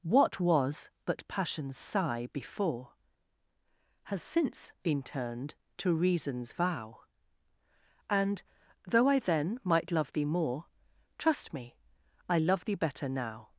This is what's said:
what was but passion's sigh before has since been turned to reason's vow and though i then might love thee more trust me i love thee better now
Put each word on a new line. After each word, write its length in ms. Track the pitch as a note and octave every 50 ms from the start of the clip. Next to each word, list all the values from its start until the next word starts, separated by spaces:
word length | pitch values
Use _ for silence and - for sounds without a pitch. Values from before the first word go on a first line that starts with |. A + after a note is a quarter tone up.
| -
what 360 | D#3+ G3+ C4+ C4+ - - -
was 500 | F3+ F3 E3+ D3 C3 C3+ D3 - - - _ _ _
but 220 | - - - -
passion's 500 | - - - F3+ - - - C#3 C3+ C3+
sigh 500 | - - - - G3+ F3+ C#3+ A#2+ A#2+ A#2+ A#2+ -
before 600 | C#3+ - - - - G3+ F3 B2+ A#2+ C3 - _ _ _ _ _ _ _ _ _ _ _ _ _ _ _ _ _ _ _ _ _ _ _
has 200 | - G#3 F3 -
since 500 | - - E4 E4 - - - - - _ _ _
been 200 | E3 D3+ C#3+ C3
turned 520 | - - C#3 B2 A#2+ A#2+ A#2+ C3 D3 - _ _ _ _
to 160 | - - F#3+ E3+
reason's 600 | D#3 F3 F#3 F3+ E3 - C#3+ B2 B2 B2 A#2 -
vow 480 | - F3 F3+ E3+ B2 A2 A2 A2 - - _ _ _ _ _ _ _ _ _ _ _ _ _ _ _ _ _ _ _ _
and 340 | - G#3 G3 G3 G3 G3+ - - _ _ _ _ _ _ _ _
though 240 | - - A#3 B3
i 120 | C#4 C#4 C4+
then 400 | - - E3 D#3 D3 F3+ A3+ B3+ _
might 280 | F#3 E3+ E3 E3+ -
love 200 | E3+ D#3+ D3 -
thee 120 | - D#3 D3
more 420 | D3 D#3+ F3+ E3 B2+ B2 D3+ - _ _ _ _ _ _ _ _ _ _
trust 340 | - - D#4+ D4+ - - -
me 240 | - C#3 A#2+ A#2+ _ _ _ _ _ _ _ _ _ _ _ -
i 80 | F3+ E3
love 260 | D#3+ E3 F#3+ F#3 -
thee 120 | - G3+
better 320 | F3+ - D3+ - - -
now 400 | C3 C3+ C3+ B2 A2+ A2 A2+ A#2 _ _